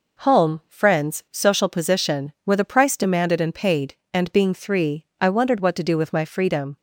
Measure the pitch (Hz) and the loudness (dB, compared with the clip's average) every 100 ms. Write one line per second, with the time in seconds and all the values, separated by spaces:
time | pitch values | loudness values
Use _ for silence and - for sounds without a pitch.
0 | _ _ 269 254 160 156 _ - 208 165 | _ _ 2 4 2 -2 _ 0 2 2
1 | 147 - _ - 202 196 185 180 160 185 | -2 -8 _ 0 0 2 -2 -2 -2 0
2 | - 143 143 _ - 202 196 269 277 - | 0 -4 -6 _ -2 0 2 2 0 0
3 | 190 175 175 170 165 - 202 156 139 _ | -2 0 0 0 -2 -2 -2 0 -4 _
4 | _ 180 180 202 190 180 - 196 156 147 | _ -4 0 2 2 -2 -4 -2 -2 -4
5 | _ _ 185 208 254 233 180 170 165 160 | _ _ 0 0 0 0 0 -2 -2 -2
6 | 156 165 156 - 185 156 139 143 | 0 -2 -4 -2 -2 -2 -6 -12